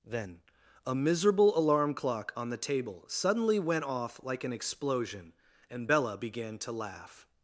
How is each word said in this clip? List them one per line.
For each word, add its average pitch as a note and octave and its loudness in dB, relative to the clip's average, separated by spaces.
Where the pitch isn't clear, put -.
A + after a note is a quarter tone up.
Then G2+ -6
a C3 0
miserable F#3 4
alarm D3 4
clock A#2+ -2
on A#2+ -4
the A#2+ -4
table A#2+ -4
suddenly G#3+ 2
went D#3+ 0
off B2+ -4
like B2+ -4
an C3 -4
explosion, A2 -4
and A#2+ -8
Bella A#2+ 2
began A2 -6
to A#2+ -8
laugh. F#2+ -10